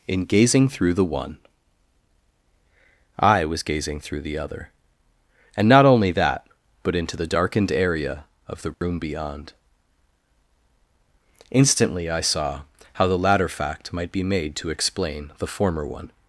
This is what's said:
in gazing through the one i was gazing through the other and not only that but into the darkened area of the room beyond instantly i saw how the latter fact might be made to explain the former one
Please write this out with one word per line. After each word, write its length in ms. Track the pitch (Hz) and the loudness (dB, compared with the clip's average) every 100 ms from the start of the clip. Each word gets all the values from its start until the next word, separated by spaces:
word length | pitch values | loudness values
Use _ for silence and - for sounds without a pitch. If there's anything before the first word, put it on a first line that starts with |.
| - | -2
in 180 | 92 | -4
gazing 440 | 90 104 120 135 135 | 2 4 6 6 2
through 260 | - 90 | 2 0
the 100 | 90 | 2
one 320 | 90 71 67 78 _ _ _ _ _ _ _ _ _ _ _ _ _ _ _ _ _ - | 0 -2 -6 -12 _ _ _ _ _ _ _ _ _ _ _ _ _ _ _ _ _ 2
i 260 | 98 104 | 4 4
was 160 | 78 80 | 0 -4
gazing 380 | - 76 76 76 | -4 -4 -4 -8
through 220 | - 73 | -8 -8
the 160 | 73 76 | -6 -8
other 340 | 73 - - _ _ _ _ _ _ _ _ | -8 -10 -14 _ _ _ _ _ _ _ _
and 140 | - 104 | 0 6
not 160 | 135 | 8
only 260 | 139 123 98 | 8 6 4
that 320 | 87 78 65 _ _ _ _ | 2 0 0 _ _ _ _
but 140 | 95 | -4
into 220 | 87 82 | -2 -4
the 120 | - | -6
darkened 480 | 82 85 90 113 95 | -2 0 0 0 0
area 520 | 71 92 80 69 73 - _ - | 0 0 0 -4 -8 -14 _ -14
of 160 | - | -10
the 100 | 82 | -10
room 280 | 73 87 87 | -6 -4 -4
beyond 540 | 78 73 76 73 76 _ _ _ _ _ _ _ _ _ _ _ _ _ _ _ _ _ _ _ - | -6 -6 -8 -10 -16 _ _ _ _ _ _ _ _ _ _ _ _ _ _ _ _ _ _ _ -2
instantly 600 | 131 139 - 113 87 82 | 2 4 4 0 0 -4
i 100 | 82 | -2
saw 420 | - - 73 71 73 _ - | -2 -2 -4 -6 -14 _ -20
how 140 | - 92 | -2 0
the 100 | 92 | 2
latter 300 | 92 101 87 | 2 2 0
fact 460 | - 73 87 - | -4 -6 -8 -10
might 180 | 87 87 | -8 -6
be 120 | 98 | -4
made 340 | 95 98 78 73 | -2 -2 -4 -6
to 120 | 82 | -8
explain 600 | 78 - - 85 73 73 - | -4 -4 -2 -4 -6 -12 -10
the 80 | 87 | -10
former 400 | - 101 80 71 | -2 0 0 -6
one 240 | - - _ | -10 -14 _